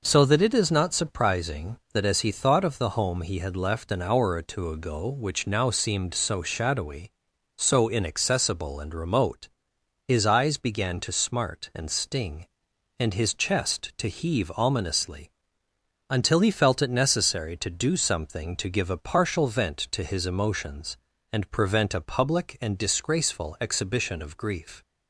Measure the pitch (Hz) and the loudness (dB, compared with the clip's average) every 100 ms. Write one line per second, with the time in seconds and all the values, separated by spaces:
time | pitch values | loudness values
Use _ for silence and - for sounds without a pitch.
0 | - 151 139 151 214 240 175 156 170 - | 6 6 8 6 6 4 4 4 2 0
1 | 165 - 110 92 82 73 85 117 _ 110 | -4 0 2 2 -2 -6 -8 -10 _ 0
2 | 101 95 110 - 131 156 185 - 120 113 | 2 2 0 0 4 4 2 -2 -2 0
3 | 98 87 85 92 92 92 92 110 - 92 | 0 -2 -4 -4 -4 -2 -2 -2 -4 -4
4 | 90 123 104 85 80 - 85 80 90 76 | 0 2 2 -2 -6 -6 -4 -4 -6 -4
5 | 107 143 101 - 104 104 127 - - 101 | -6 -4 -4 -4 -2 0 0 0 -2 -2
6 | 92 - - 101 - - 123 139 78 71 | -2 -2 -2 -2 -4 -2 0 0 -4 -10
7 | 92 _ _ _ _ - - 135 113 110 | -14 _ _ _ _ -2 2 4 4 2
8 | 85 - - 127 - 85 78 73 76 80 | -2 -2 0 2 0 -2 -6 -8 -8 -8
9 | 82 117 104 - - _ _ _ _ _ | 0 2 0 -2 -20 _ _ _ _ _
10 | - 123 104 113 147 143 120 107 92 90 | 0 2 4 4 2 -2 -4 -2 -2 -2
11 | - - - 120 98 80 - - 80 - | -4 -4 -2 -2 -4 -8 -14 -10 -6 -6
12 | - 139 95 76 90 _ _ _ _ _ | -4 -4 -4 -8 -16 _ _ _ _ _
13 | 117 92 110 - - 185 - - - - | -2 2 0 0 0 0 0 -6 -8 -6
14 | 107 - 170 143 82 92 123 131 87 - | -8 -4 -2 0 -2 0 2 2 0 -2
15 | - 71 76 _ _ _ _ _ _ _ | -4 -10 -18 _ _ _ _ _ _ _
16 | _ 131 - 165 214 - 135 127 135 123 | _ 0 4 6 6 6 4 4 2 2
17 | 135 113 92 92 80 87 - 85 127 180 | 4 4 2 0 -6 -6 -8 -2 0 2
18 | - 85 80 90 80 90 98 98 90 90 | 0 0 -2 -8 -6 -6 -2 -2 0 -4
19 | - - 175 - 139 110 92 76 - - | 2 2 2 2 2 2 -2 -4 -6 -6
20 | 87 95 90 92 107 95 - 71 - - | -4 -2 -2 0 0 -2 -6 -10 -12 -14
21 | _ _ _ 107 98 - 101 107 104 95 | _ _ _ -4 -2 0 2 4 2 -2
22 | - - 135 170 - - 117 95 101 - | -2 0 0 0 -4 -8 -4 -2 -2 -2
23 | - 160 - - 80 80 120 - 98 120 | 0 0 -2 -4 -8 -6 -4 -4 -2 -2
24 | - - - - 107 90 - - _ _ | -2 -6 -10 -8 -6 -6 -8 -20 _ _